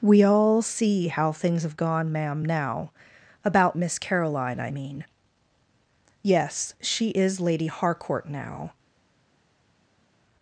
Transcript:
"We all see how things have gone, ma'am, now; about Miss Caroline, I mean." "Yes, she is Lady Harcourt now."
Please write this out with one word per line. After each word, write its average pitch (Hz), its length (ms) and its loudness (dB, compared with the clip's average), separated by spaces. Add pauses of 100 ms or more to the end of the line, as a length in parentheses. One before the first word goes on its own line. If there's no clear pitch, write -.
"We 208 220 8
all 214 400 4
see 202 460 0
how 156 220 0
things 170 300 -2
have 156 160 -6
gone, 160 340 -2
ma'am, 156 340 -4
now; 151 460 -4 (540)
about 185 320 4
Miss 175 220 -4
Caroline, 143 600 -2
I 120 140 -6
mean." 139 360 -10 (1160)
"Yes, 170 580 0
she - 300 -2
is 190 300 0
Lady 165 260 0
Harcourt 156 640 -4
now." 143 440 -10 (1700)